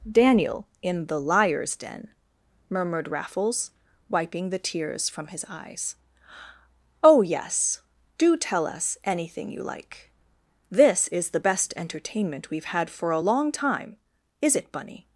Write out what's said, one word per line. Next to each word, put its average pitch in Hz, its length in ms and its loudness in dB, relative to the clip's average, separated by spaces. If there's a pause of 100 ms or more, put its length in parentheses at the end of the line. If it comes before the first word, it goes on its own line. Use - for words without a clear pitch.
"Daniel 220 580 4 (140)
in 175 260 -4
the 156 120 -4
liars' 165 560 2
den," - 340 -14 (600)
murmured 175 380 -4
Raffles, 190 640 -4 (380)
wiping 180 400 -2
the 185 100 -4
tears - 500 -4
from 151 180 -10
his 165 200 -10
eyes. - 480 -10 (1080)
"Oh, 311 180 10
yes, - 600 -2 (360)
do 330 200 4
tell 175 300 -2
us - 360 -6
anything 175 460 -6
you - 140 -10
like; - 480 -12 (580)
this 214 380 6
is 175 240 -4
the 165 80 -2
best 196 400 0
entertainment 165 760 -6
we've 156 140 -6
had 170 260 -2
for 170 200 -4
a 160 100 0
long 254 320 2
time, 262 460 -4 (440)
is 302 140 2
it, - 160 -6
Bunny?" - 340 -14 (100)